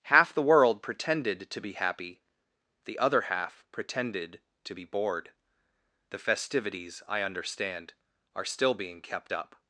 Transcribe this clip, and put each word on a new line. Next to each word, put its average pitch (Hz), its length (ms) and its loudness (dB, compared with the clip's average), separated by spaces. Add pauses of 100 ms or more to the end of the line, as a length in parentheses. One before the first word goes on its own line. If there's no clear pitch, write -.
Half 156 300 6
the 156 80 2
world 135 400 8
pretended 117 680 -4
to - 120 -8
be 101 120 -8
happy, 90 480 -4 (640)
The 110 120 -8
other 131 320 4
half 90 420 -4
pretended 98 720 -6 (220)
to - 100 -14
be 90 140 -12
bored. 98 460 -4 (800)
The 101 80 -10
festivities, 101 880 -4
I 104 160 -2
understand, 90 720 -6 (400)
Are 95 100 -6
still 131 300 2
being 87 260 -10
kept - 320 -8
up. 82 240 -6 (140)